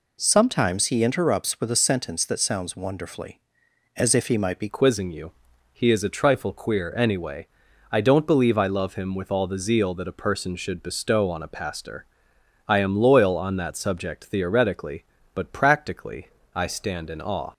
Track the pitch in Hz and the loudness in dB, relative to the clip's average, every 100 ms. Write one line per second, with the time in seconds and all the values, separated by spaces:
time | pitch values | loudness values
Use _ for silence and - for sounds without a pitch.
0 | _ - - 208 247 - 101 92 - 120 | _ -4 4 4 4 2 0 2 0 2
1 | 113 160 160 98 - - 113 117 - 127 | 2 2 2 0 -2 -4 -2 2 2 0
2 | - 82 - - - 101 90 - 95 95 | -2 -4 -4 -2 -2 -2 -4 -6 -8 -8
3 | 85 - - - _ _ _ _ _ - | -10 -10 -12 -14 _ _ _ _ _ -2
4 | 117 123 - 113 92 90 107 - 135 104 | 4 4 2 0 0 -4 -8 2 4 4
5 | 92 76 76 _ _ _ _ _ 120 110 | -4 -8 -12 _ _ _ _ _ 2 2
6 | 98 - 143 127 101 - - 104 85 113 | 0 0 0 2 -2 -6 -4 -2 -2 0
7 | 120 95 82 71 - _ _ _ _ 110 | 0 0 -6 -10 -14 _ _ _ _ 0
8 | 107 147 151 143 123 107 98 98 95 - | 4 4 6 4 4 4 0 0 -4 -4
9 | 95 95 92 98 92 95 95 117 95 87 | -6 -6 -4 -2 -2 -4 0 0 0 -2
10 | 92 - 107 98 92 90 - 87 - - | -8 -6 -4 -2 -4 -8 -8 -8 -8 -8
11 | - 110 95 82 78 - 76 - - - | 0 0 0 -4 -10 -8 -8 -8 -14 -16
12 | _ _ _ _ _ _ - 101 98 101 | _ _ _ _ _ _ 0 2 2 4
13 | 123 135 95 85 95 92 82 - 104 87 | 6 6 6 2 -2 -4 -6 -6 -6 -4
14 | 90 73 - 101 87 113 110 87 73 71 | -6 -10 -6 -4 0 2 2 -2 -10 -12
15 | _ _ _ - - - 139 147 - 104 | _ _ _ -10 -8 2 2 2 0 -10
16 | - 57 - _ _ 90 90 - 107 87 | -10 -14 -16 _ _ -6 -6 -4 -6 -6
17 | 80 80 104 92 67 | -8 -10 -6 -6 -6